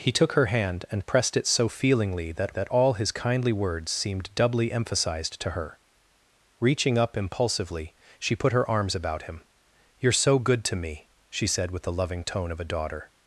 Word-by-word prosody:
He 130 - +2
took 160 +6 +4
her 145 -4 +4
hand 95 -7 -1
and 100 -4 -4
pressed - - +3
it - - 0
so 115 -2 +4
feelingly 100 -11 +1
that 95 +4 -3
that 95 - -5
all 130 +2 +5
his 110 -3 -1
kindly 125 0 0
words 85 -6 -3
seemed 95 -2 -3
doubly 120 0 +2
emphasized 90 -8 -1
to - - -3
her. - - -7 0.8
Reaching 130 0 +3
up 115 0 +1
impulsively, 90 -6 -2 0.2
she - - 0
put - - +1
her 125 0 +2
arms 105 -4 0
about 80 -4 -4
him. 80 - -13 0.6
"You're 125 - +4
so 135 +3 +6
good 125 -2 +2
to - - 0
me," 80 -3 -9 0.2
she - - -2
said 90 -2 +1
with 90 0 -8
the - - -3
loving 90 -1 -4
tone 90 -2 -4
of 85 +1 -8
a 85 - -7
daughter. 80 -2 -6
100 Hz, 195 wpm, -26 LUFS, 85-120 Hz, 0.8 s, so